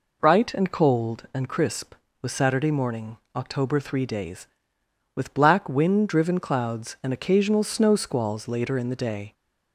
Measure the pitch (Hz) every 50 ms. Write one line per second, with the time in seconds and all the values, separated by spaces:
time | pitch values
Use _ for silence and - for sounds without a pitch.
0 | _ _ _ _ - 156 170 196 240 - - - 190 180 - - 165 143 127 117
1 | 113 113 117 - - _ - 135 131 - - - 156 - - - - _ - _
2 | _ _ _ _ - 123 - - 143 131 131 131 143 156 151 143 127 123 117 113
3 | 110 113 113 _ _ _ _ 120 127 - - 139 135 127 147 143 139 - - 135
4 | 131 - 110 104 95 82 90 - - _ _ _ _ _ _ _ _ _ _ _
5 | _ _ _ - 131 - _ 135 143 151 175 202 - - 135 135 156 180 196 208
6 | 214 190 - 156 160 175 180 180 - - 143 127 120 117 117 113 113 - - _
7 | - 131 131 - - - 185 202 202 202 214 214 208 - - - 247 214 214 196
8 | - - - 123 113 104 107 110 - - 120 120 120 117 135 127 120 120 127 127
9 | 127 117 107 104 101 104 _ _ _ _ _ _ _ _